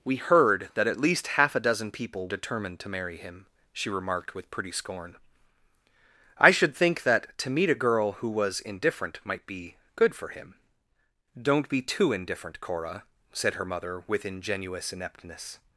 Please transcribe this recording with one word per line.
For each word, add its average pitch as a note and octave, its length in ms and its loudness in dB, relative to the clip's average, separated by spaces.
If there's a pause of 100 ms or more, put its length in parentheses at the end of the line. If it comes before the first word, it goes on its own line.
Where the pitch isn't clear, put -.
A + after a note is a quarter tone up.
"We C3 120 0
heard A#2+ 580 6
that G#2+ 140 2
at G#2+ 120 0
least D#3+ 380 2
half C#3+ 180 6
a C3 40 2
dozen A2 320 0
people G2+ 360 -6
determined G2 520 -6
to G#2 100 -12
marry F#2 260 -6
him," F#2 300 -14 (260)
she - 160 -6
remarked F#2+ 460 -2
with F#2 160 -10
pretty F#2+ 220 -8
scorn. F2 440 -8 (1200)
"I F3 140 10
should E3 240 2
think E3+ 280 2
that - 360 2
to C3 100 -4
meet D#3+ 200 2
a B2+ 140 0
girl A2 300 2
who - 140 -6
was G#2 320 0
indifferent G2 640 -4
might F#2+ 220 -6
be F2+ 320 -12 (180)
good - 180 4
for - 140 -10
him." - 280 -14 (840)
"Don't C#3+ 300 2
be C3+ 120 0
too E3 300 2
indifferent, F2+ 480 -6
Cora," E2+ 440 -6 (280)
said - 220 0
her F#2+ 120 -4
mother, F2+ 420 -6
with G#2 180 0
ingenuous F#2+ 680 -6
ineptness. F2+ 680 -12 (180)